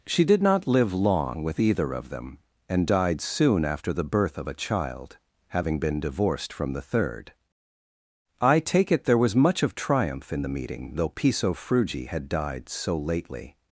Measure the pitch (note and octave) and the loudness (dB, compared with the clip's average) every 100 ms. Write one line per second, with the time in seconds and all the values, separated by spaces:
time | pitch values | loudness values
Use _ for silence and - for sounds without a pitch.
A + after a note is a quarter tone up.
0 | - - E3 G3+ G3 F#3+ F3+ B2+ A2+ F#2 | -2 2 4 6 4 2 2 2 4 2
1 | G2+ F2+ C2+ A#1+ D#2 D#2 A2 G2+ D2 B1+ | 2 2 0 -4 -4 0 2 2 -2 -4
2 | B1 C2 B1+ - _ _ _ F#2 F2 F#2+ | -8 -12 -12 -16 _ _ _ 0 2 2
3 | F2+ E2 - - D3+ F#2+ D2 D2 - D#2+ | 2 -2 -6 0 2 4 0 -2 -4 -4
4 | D2 G#2 F#2+ - D2+ C#2 - G#2 C#2 B1+ | -2 0 0 -2 -10 -10 -4 -2 -2 -8
5 | C2+ - _ _ _ F2+ D#2+ D#2 D#2 D2+ | -16 -20 _ _ _ -4 0 0 0 -2
6 | D2+ C#2 G2+ C#2+ - - C#2 C2+ - A#2 | -4 0 0 0 -8 -6 -4 -4 -4 -2
7 | D2+ A1+ - _ _ _ _ _ _ _ | -2 -6 -16 _ _ _ _ _ _ _
8 | _ _ _ _ B2 D#3 - F3+ G3 D#3+ | _ _ _ _ 4 4 4 0 2 2
9 | - A#2+ A#2+ G#2+ D3+ F#3 C#3+ - - C#3 | 4 4 4 4 4 2 -2 -2 -2 0
10 | E2+ C2+ - C#2+ C2+ C#2 B1+ A#1+ C2 D2 | 0 -4 -6 -4 -4 -4 -6 -8 -8 -4
11 | D#2+ - C#3 - G2 E2+ - B2 G#2 C2+ | -4 0 0 0 -2 -2 0 0 2 -4
12 | B1+ E2 C#2+ E2 D2 C2 - - - E2 | -6 -6 -4 -4 -4 -8 -10 -8 -4 -2
13 | D2 E2+ - B1 C#2 _ _ | -2 -4 -4 -12 -12 _ _